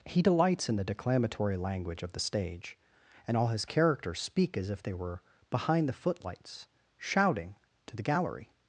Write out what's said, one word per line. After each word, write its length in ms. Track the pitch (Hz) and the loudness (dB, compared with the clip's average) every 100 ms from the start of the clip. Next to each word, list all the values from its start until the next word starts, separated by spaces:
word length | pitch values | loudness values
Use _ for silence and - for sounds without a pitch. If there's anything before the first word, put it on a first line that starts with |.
He 160 | - 175 | 0 4
delights 460 | 185 170 185 180 - | 6 6 4 2 0
in 100 | 107 | 0
the 60 | |
declamatory 720 | 95 104 123 127 117 - 104 92 | -2 -2 2 2 2 2 0 0
language 460 | 92 95 87 82 | -2 -2 -4 -6
of 100 | 87 | -8
the 60 | - | -6
stage, 600 | - 107 87 87 - - _ _ _ - - | -2 -2 -2 -6 -12 -18 _ _ _ -14 -2
and 80 | 120 | 2
all 120 | 117 | 2
his 180 | 113 - | 0 -2
characters 540 | - 165 139 90 85 | 4 4 2 -4 -8
speak 360 | - - 185 98 | -4 0 0 0
as 140 | 95 | -4
if 120 | 101 | -4
they 120 | - | -6
were 280 | 90 90 87 _ _ _ | -6 -6 -8 _ _ _
behind 380 | 123 - 165 147 | -2 2 2 2
the 60 | |
footlights, 760 | - 180 - 90 90 - - - _ _ _ | 0 -2 -2 -8 -10 -16 -18 -20 _ _ _
shouting 580 | - - 196 131 85 101 _ _ - | -2 2 2 2 -6 -14 _ _ -14
to 100 | 110 | -6
the 60 | |
gallery. 480 | 110 160 160 55 - _ | -2 0 0 -6 -12 _